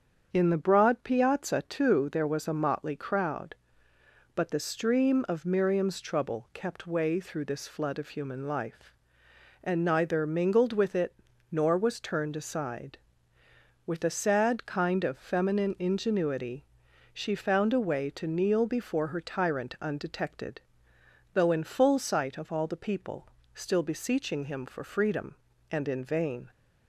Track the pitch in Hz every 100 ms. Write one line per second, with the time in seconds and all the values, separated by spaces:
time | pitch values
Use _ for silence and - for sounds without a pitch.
0 | _ _ _ 185 175 165 185 196 220 247
1 | - 254 254 285 - 135 - - 277 165
2 | 143 160 151 156 - 156 151 131 156 143
3 | - 202 175 - 170 - _ _ _ _
4 | _ _ _ - 165 147 - - 226 247
5 | 262 262 247 165 175 185 190 196 190 175
6 | - 156 135 113 - - 185 - 175 170
7 | 160 170 - 160 143 143 - - 147 139
8 | 147 - 139 131 139 143 113 - - _
9 | _ _ _ - - _ - 170 175 160
10 | 170 160 156 160 180 220 240 208 196 180
11 | 175 _ _ _ _ 160 156 175 226 -
12 | - 160 151 151 - 165 139 117 139 -
13 | _ _ _ _ _ - _ _ - 165
14 | 170 - 214 202 220 226 - 190 180 185
15 | 165 - - 180 190 202 196 - 180 196
16 | 226 208 151 135 123 131 _ _ _ _
17 | - - - 202 - 196 208 254 196 139
18 | 139 - 165 165 196 214 226 247 - 160
19 | 151 170 - - 180 139 123 - 156 147
20 | 156 - 151 - - - _ _ _ _
21 | - _ _ 196 170 160 160 - 269 277
22 | - 170 135 - 160 160 160 165 - 190
23 | - - - _ _ - - 185 160 151
24 | - 262 - 147 139 135 127 - 135 -
25 | 214 160 135 - _ _ _ 160 143 131
26 | 131 160 160 123 131 _ _ _